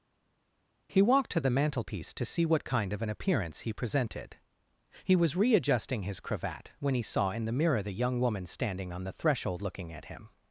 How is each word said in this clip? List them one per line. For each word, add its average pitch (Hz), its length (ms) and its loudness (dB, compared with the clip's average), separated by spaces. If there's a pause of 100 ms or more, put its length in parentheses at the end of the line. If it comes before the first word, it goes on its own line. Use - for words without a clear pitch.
(920)
He 190 120 6
walked 254 280 4
to 160 100 0
the 123 160 2
mantelpiece 139 580 -2
to 123 100 -2
see 170 200 0
what 156 200 2
kind 104 280 0
of 101 80 -4
an 110 80 -2
appearance 107 520 0
he 110 120 -4
presented: - 680 -4 (640)
he 185 100 4
was 165 220 2
readjusting 143 680 2
his 95 160 -4
cravat - 600 -6
when 139 160 0
he 120 80 0
saw 104 260 0
in 110 160 -2
the 113 80 -2
mirror 135 300 2
the 98 100 -4
young 123 280 0
woman 104 260 0
standing 92 440 -4
on 90 140 -4
the 92 80 -4
threshold 104 500 0
looking 90 320 -6
at - 120 -12
him. - 240 -12 (220)